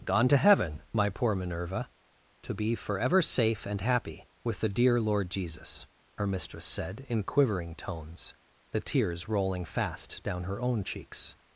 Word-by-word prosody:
"Gone 120 - +3
to 140 - +7
heaven, 110 - +5
my 105 -2 +2
poor 105 +2 0
Minerva, 90 0 -4 0.5
to - - -4
be 110 +2 0
forever 115 - +2
safe 115 - +4
and 100 -1 -3
happy 115 -8 -1 0.2
with 115 -3 -3
the 110 - +2
dear 120 +4 +4
Lord 105 -4 0
Jesus," 90 -3 -3 0.3
her 105 - -1
mistress 95 -4 0
said 95 +11 +1
in 115 -3 -1
quivering 95 - +1
tones, 85 -2 -7 0.4
the - - 0
tears 85 +3 0
rolling 95 -4 0
fast - - -4
down 90 0 -4
her 95 +2 -4
own 125 -4 0
cheeks. - - -4
100 Hz, 160 wpm, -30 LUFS, 90-115 Hz, 0.5 s, to